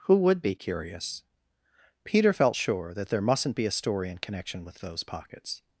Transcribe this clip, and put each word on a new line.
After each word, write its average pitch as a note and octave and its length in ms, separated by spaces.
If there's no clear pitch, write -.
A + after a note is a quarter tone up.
Who G3 120
would F#3 240
be G2 140
curious? E2+ 680
Peter G#3+ 300
felt B2+ 260
sure F2+ 380
that G2 160
there G#2 140
mustn't B2+ 340
be A2+ 100
a G2+ 40
story F#2+ 400
in F2 80
connection F#2 460
with F2 140
those E2+ 240
pockets. - 600